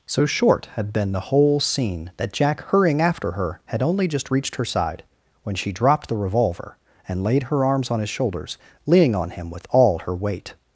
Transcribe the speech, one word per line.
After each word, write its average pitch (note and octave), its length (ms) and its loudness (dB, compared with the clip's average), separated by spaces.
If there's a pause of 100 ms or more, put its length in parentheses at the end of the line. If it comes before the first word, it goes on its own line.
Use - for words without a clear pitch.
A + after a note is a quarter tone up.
So - 200 0
short - 500 2
had G#2 160 -4
been G2+ 200 0
the G2 80 -2
whole C#3+ 400 2
scene F#2 580 -4
that - 160 -6
Jack D3 280 0
hurrying E3+ 400 2
after E3 300 0
her F2 340 -4
had - 160 -4
only F#3 260 0
just D3 240 -4
reached C3+ 240 -2
her E3 100 -4
side, D#2+ 380 -4 (400)
when G2+ 120 -4
she G2+ 160 -4
dropped C3 380 2
the A2+ 80 -2
revolver, G2+ 600 0 (300)
and F#2 160 -2
laid B2+ 200 2
her C3+ 220 0
arms C3+ 260 0
on A#2 80 0
his G#2+ 100 -2
shoulders, F2+ 480 -4 (280)
leaning D3+ 300 6
on E2+ 160 -2
him E2+ 180 -8
with E2+ 220 -12
all A2+ 280 6
her F#2 160 -4
weight. G2 400 -4 (200)